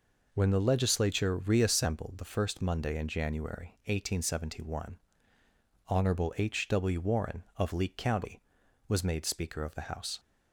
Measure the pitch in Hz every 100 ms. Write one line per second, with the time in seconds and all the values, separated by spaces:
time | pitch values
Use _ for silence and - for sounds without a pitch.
0 | _ _ _ - 98 98 107 135 123 -
1 | 104 - 95 92 95 113 110 - 85 78
2 | - 90 - - 104 - 92 82 76 78
3 | 78 82 78 78 76 - 87 _ - 101
4 | - 92 - 80 80 - 80 78 - 87
5 | _ _ _ _ _ _ _ _ - 92
6 | 95 87 82 - 107 - - 101 95 85
7 | 90 113 95 82 - - 90 85 92 -
8 | 123 107 - - _ _ _ _ _ 101
9 | 90 80 - - 82 - 78 - - -
10 | - - _ _ _